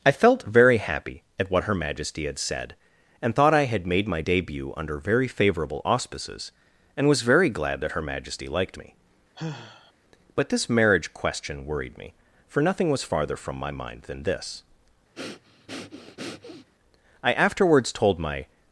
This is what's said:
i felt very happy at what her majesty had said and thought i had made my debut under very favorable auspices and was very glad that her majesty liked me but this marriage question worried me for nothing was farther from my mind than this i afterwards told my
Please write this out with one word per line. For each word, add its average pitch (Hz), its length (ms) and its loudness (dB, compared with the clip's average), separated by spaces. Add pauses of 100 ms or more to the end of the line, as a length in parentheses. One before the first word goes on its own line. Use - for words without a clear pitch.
i 139 80 8
felt 247 320 6
very 120 340 8
happy 69 460 -6 (160)
at 90 120 -2
what 87 140 2
her 104 100 0
majesty 73 500 -6
had 69 140 -6
said 64 360 -6 (460)
and 117 140 -2
thought 147 200 6
i 147 120 4
had 104 200 -4
made 92 220 0
my 80 140 -4
debut 76 580 -2
under 76 220 -6
very 117 280 0
favorable 82 560 0
auspices - 680 -4 (440)
and 139 120 2
was 135 140 4
very 139 280 4
glad 71 300 -4
that 73 140 -6
her 82 80 -4
majesty 69 460 -8
liked 87 300 -4
me - 220 -18 (1400)
but 139 140 -2
this 240 180 -2
marriage 110 460 4
question 73 540 -6
worried 67 320 -8
me - 160 -18 (320)
for 147 160 0
nothing 185 260 0
was 135 140 0
farther 71 340 -2
from - 200 -10
my 67 140 -6
mind 64 340 -12
than 67 180 -12
this - 400 -6 (2500)
i 123 100 0
afterwards 165 640 4
told 98 260 2
my 73 280 -6 (240)